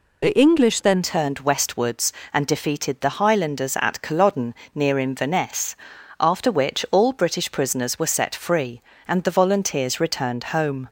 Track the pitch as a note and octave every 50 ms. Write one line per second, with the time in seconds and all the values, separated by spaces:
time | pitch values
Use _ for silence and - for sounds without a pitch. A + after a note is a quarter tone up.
0 | _ _ _ _ - D#3+ - G#3+ C4+ D#4 E4+ D#4 B3 A3+ - - - G3+ G3 F#3
1 | F3 - - E3+ D3+ C#3 C#3 C3+ C3+ C#3+ C#3 - - - - - A#2+ A#2+ A#2 -
2 | - - - - - - - C#3+ C#3+ - D#3 - - D#3+ D3 D3 - - C3+ _
3 | - C#3 - - G3+ G#3+ A3 G#3 E3+ D3+ C#3+ C3+ C3+ C3+ - - - A#2+ - -
4 | - - D#3 D#3+ G3 G3+ - C#3 A#2+ A#2 A#2 - - - _ D3 C#3+ C#3 C#3 C3+
5 | C3 C3 C3 - C3 C3+ F3 F3+ C3 - - - - - - _ - - - -
6 | - - - _ - D#3+ F#3 - - G#3 F#3+ D3+ C3 D3 - - - - - F#3
7 | A3 C4 C4 - F3+ D#3+ - F3+ E3+ - - - C#3 B2+ - B2+ B2 B2 - -
8 | E3 - - - A#2+ - - - - - F3 E3 C3+ B2 A#2 A#2+ _ - - -
9 | _ - E3+ F#3 E3+ F#3 E3+ G3 F#3 F#3 G3+ G3+ F#3 - - C#3+ C3 B2+ - -
10 | E3 D#3+ - - C3+ B2 A#2+ A#2+ - - - D#3+ D#3 D3 C#3 C3 C3 -